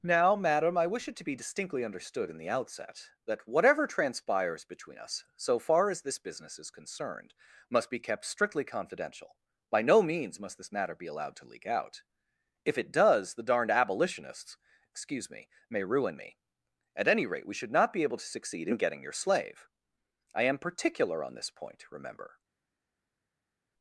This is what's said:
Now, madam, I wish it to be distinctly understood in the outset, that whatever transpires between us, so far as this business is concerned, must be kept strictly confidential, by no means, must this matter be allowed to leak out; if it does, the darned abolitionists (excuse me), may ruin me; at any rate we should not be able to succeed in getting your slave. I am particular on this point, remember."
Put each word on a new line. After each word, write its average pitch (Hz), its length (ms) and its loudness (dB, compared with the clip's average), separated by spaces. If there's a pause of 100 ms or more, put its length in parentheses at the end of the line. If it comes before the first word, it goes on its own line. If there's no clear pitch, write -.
Now, 175 320 6
madam, 170 440 4
I 170 80 4
wish 226 200 -4
it 269 100 -10
to - 60 -16
be 143 120 -2
distinctly 135 500 -4
understood 95 460 -6
in 80 80 -12
the 82 100 -8
outset, - 600 -6 (160)
that 107 200 -4
whatever 247 380 6
transpires 95 800 0
between - 320 -16
us, - 260 -10 (140)
so 123 220 0
far 175 320 4
as - 100 -6
this 135 160 -6
business - 400 -12
is 78 140 -14
concerned, 82 640 -10 (340)
must 120 220 2
be 120 80 -6
kept - 260 -4
strictly 202 380 -2
confidential, - 720 -8 (320)
by 107 140 4
no 180 180 8
means, 156 380 -4
must 98 180 -12
this - 140 -16
matter 95 240 -4
be 87 100 -14
allowed 76 300 -8
to - 120 -20
leak 58 200 -14
out; - 340 -4 (640)
if 147 140 0
it 160 120 -6
does, 147 440 4
the 117 80 -8
darned 120 260 2
abolitionists 107 880 0 (320)
(excuse - 400 -8
me), 53 200 -16 (200)
may 104 140 -2
ruin 98 340 0
me; - 220 -16 (580)
at 104 140 2
any 196 180 4
rate 85 180 -4
we 101 100 -8
should 117 180 -6
not 175 180 4
be 165 120 0
able 120 160 0
to - 140 -12
succeed 85 360 -6
in 117 80 2
getting 76 260 0
your 69 80 -12
slave. - 560 -2 (680)
I 110 100 0
am 135 160 2
particular 123 680 -2
on 64 100 -12
this - 160 -10
point, - 400 -16
remember." - 480 -14 (1400)